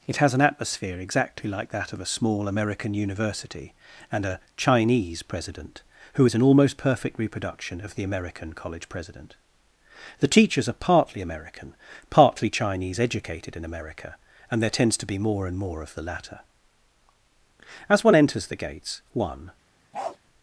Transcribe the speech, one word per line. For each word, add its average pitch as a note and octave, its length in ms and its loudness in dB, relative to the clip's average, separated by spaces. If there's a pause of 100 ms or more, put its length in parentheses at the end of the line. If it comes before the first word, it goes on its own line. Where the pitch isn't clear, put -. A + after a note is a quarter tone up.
It A#2 100 -4
has C#3+ 160 4
an C3 80 2
atmosphere G#2 580 -2
exactly A2 500 -4
like G#2 220 -6
that G2+ 220 -8
of G2+ 60 -12
a F#2 60 -10
small G#2 420 -2
American G#2 460 -4
university, G2+ 800 -6 (380)
and G2+ 140 -4
a F#2 140 -6 (180)
(Chinese) A2+ 640 2
President - 640 -12 (320)
who C#3 100 6
is A2+ 100 6
an A2 80 2
almost C#3 340 6
perfect - 440 -2
reproduction G2 640 -8
of G2 120 -14
the G#2 80 -8
American F2+ 520 -6
College E2+ 360 -12
President. - 460 -14 (840)
The C#3 80 4
teachers D3+ 400 4
are - 180 -8
partly D#3 360 4
American, E2 540 -12 (340)
partly B2 400 6
Chinese F#2 480 -4
educated A2+ 580 -4
in E2 80 -10
America, D#2+ 520 -12 (340)
and A2+ 140 0
there G#2+ 80 0
tends A#2 260 2
to - 80 -10
be G2 140 -6
more G2+ 260 -2
and F2+ 100 -6
more F2 280 -6
of D2+ 100 -16
the D#2+ 80 -10
latter. - 380 -10 (1500)
As G3+ 160 4
one G#3+ 120 10
enters C#3+ 320 4
the - 80 -8
gates, - 460 -10 (100)
one E2+ 400 -4 (920)